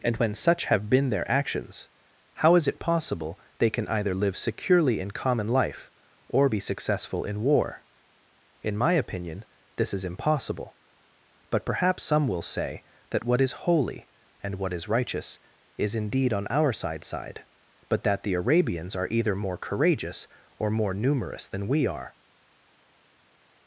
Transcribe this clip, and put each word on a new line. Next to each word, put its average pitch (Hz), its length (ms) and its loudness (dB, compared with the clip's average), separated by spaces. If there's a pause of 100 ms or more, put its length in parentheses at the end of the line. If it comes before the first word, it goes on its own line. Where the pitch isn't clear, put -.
And 117 140 0
when 107 200 0
such - 300 2
have 104 240 2
been 131 200 4
their 101 200 0
actions, - 600 -2 (460)
how 165 200 6
is 156 120 4
it - 120 -2
possible 90 600 -2 (200)
they 117 100 4
can 107 200 -2
either 101 260 0
live 98 220 2
securely 139 640 2
in 98 120 -6
common 117 380 -2
life, 113 420 -2 (380)
or 135 200 4
be 110 140 2
successful - 640 -4
in 104 160 -4
war? 127 420 0 (800)
In 104 140 -2
my 135 160 2
opinion, 90 520 -2 (320)
this - 180 0
is 95 100 -4
impossible; 92 720 -4 (720)
but - 160 0
perhaps 175 380 0
some 151 260 2
will 87 160 0
say, 76 400 -6 (280)
that - 120 0
what 123 180 2
is 131 220 0
holy, 165 460 0 (340)
and 98 140 -4
what 92 160 -2
is 85 160 -6
righteous, 107 500 -2 (380)
is 107 180 -2
indeed 117 380 0
on 101 180 -2
our 139 220 2
side 80 320 -4
side, - 400 -8 (440)
but 107 140 0
that 101 220 0
the 98 80 0
Arabians 98 640 2
are 92 140 0
either 107 260 2
more 95 200 -2
courageous 110 680 -2 (320)
or 107 120 0
more 107 220 0
numerous 107 540 -2
than 98 220 -4
we 139 180 2
are. 67 300 -6 (1500)